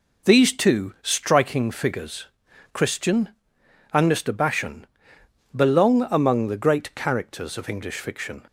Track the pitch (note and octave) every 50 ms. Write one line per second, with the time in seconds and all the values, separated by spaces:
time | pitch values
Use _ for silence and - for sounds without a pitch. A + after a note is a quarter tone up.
0 | _ _ _ _ _ F#3+ A3 B3+ C4 - - - - G3+ C3 G#2 F#2+ F#2+ - _
1 | - - - - - - D#3+ C#3+ C3 - - C#3 A#2+ A2+ A2 - - B2+ F#2 F#2+
2 | E2 D#2 - - - _ _ _ _ _ _ - - _ _ - D#3+ - - -
3 | - F3+ G3 A#3 A3 - _ _ _ _ _ _ _ _ _ _ _ _ - D3+
4 | D#3 E3 D3+ - - - A2 G#2 D3 D#3 - - - D#2 C#2+ - - _ _ _
5 | _ _ - _ _ _ _ _ _ _ - B2+ C#3 C3+ C3+ E3 F#3+ A#3 B3+ A#3+
6 | A#3+ - F3+ D#3+ C#3+ C3 B2 A#2 A2+ G#2 G#2 G#2 A2 D#3 D3+ D3 - - _ -
7 | - D3+ C3 A2+ - _ - - F2+ D2+ - A2+ G2 - G#2+ G2 - F2+ - -
8 | - - - - - - - C#2 _ _